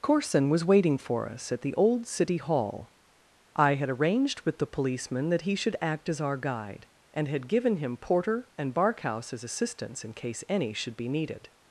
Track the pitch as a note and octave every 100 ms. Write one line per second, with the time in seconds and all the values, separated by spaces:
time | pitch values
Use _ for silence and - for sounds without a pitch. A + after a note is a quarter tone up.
0 | - D4 - D#3 C#3 E3 E3 G3 E3+ C3+
1 | - A#2 A2 A2+ - B2 C#3 - G#3 A#3+
2 | A#3 - F3+ F3 - D3+ G#2 G#2 - _
3 | _ _ _ _ _ - C#3+ C#3 C#3 B2+
4 | D#3 A3+ C#4 - - - D3 - C3+ B2+
5 | - B2+ D#3 F3 E3+ G3 A#3 F#3+ E3 D3+
6 | - D3+ D3 C#3 C#3+ A#2+ G#2 - - _
7 | _ D3+ D3 D3 B2+ A#3 B3 F#3+ C3+ A#2+
8 | - F3 F3 A3+ B3 - C#3 D3 G3+ A3+
9 | C#3 A2 A#2 A#2+ A#2+ - A#3 - A2 -
10 | A2 A2+ B2 A2+ - G3 A#2+ G#2+ - A2+
11 | A#2+ D3 D3 G#2+ - _ _